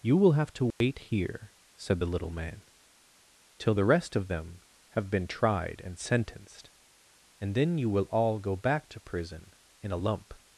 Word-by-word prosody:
"You 130 +8 +6
will 190 -1 +9
have 150 -1 +2
to 130 - 0
wait 120 +3 +1 0.2
here," 105 +2 -3 0.2
said 95 -3 -1
the 90 - 0
little 90 -1 -3
man, 85 +5 -8 1.0
"till 110 - +3
the 100 -1 +3
rest 170 +1 +5
of 100 -3 0
them 85 0 -7 0.3
have 110 -3 -3
been 95 -3 0
tried 105 -4 0
and 90 -2 -12
sentenced; 120 -3 -3 0.7
and 100 0 -4
then 155 +5 +3
you 120 -5 +1
will 100 -1 +2
all 110 -1 +3
go 100 -1 -2
back 145 +10 0
to 115 - -14
prison 85 0 -9 0.3
in 105 - -7
a 90 - -2
lump. 100 +3 -3
100 Hz, 180 wpm, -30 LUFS, 90-115 Hz, 1.0 s, will